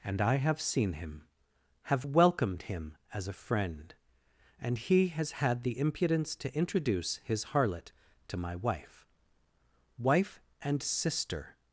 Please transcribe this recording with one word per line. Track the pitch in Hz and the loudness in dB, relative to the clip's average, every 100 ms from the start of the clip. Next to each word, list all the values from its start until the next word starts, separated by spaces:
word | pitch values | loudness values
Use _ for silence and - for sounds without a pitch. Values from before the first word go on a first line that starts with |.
And | - 95 | -2 2
I | 107 135 | 2 4
have | 143 151 | 2 0
seen | - 139 101 | 0 2 0
him, | 78 80 76 - _ _ _ _ _ | -2 -8 -10 -16 _ _ _ _ _
have | - 135 | -2 -2
welcomed | 143 147 175 175 107 90 | 2 6 6 6 -2 -2
him | - 90 78 - _ | -6 -6 -6 -12 _
as | 104 92 | -6 -6
a | |
friend, | 98 - 110 95 76 78 - _ _ _ _ _ _ | -10 -2 0 0 -6 -14 -20 _ _ _ _ _ _
and | 123 117 | -4 -4
he | - 185 185 | 2 4 4
has | 156 151 | 0 -4
had | - 135 123 | 0 0 0
the | 123 120 | -2 0
impudence | 151 - 170 160 156 - | 0 2 0 2 0 -6
to | 127 | -4
introduce | 147 175 185 135 90 - - | -2 0 0 2 0 -2 -8
his | - 110 - | -2 -4 0
harlot | 147 117 85 - _ _ _ - | 2 2 0 -10 _ _ _ -8
to | 90 | -6
my | 87 | -4
wife | 87 113 85 - - _ _ _ _ _ _ _ _ _ - | -2 -2 -2 -8 -20 _ _ _ _ _ _ _ _ _ -2
wife | 120 156 190 - _ _ | 4 4 2 -6 _ _
and | 143 143 | -2 -2
sister!" | - - 165 - - 78 - - _ | 0 -2 0 -2 -4 -6 -8 -20 _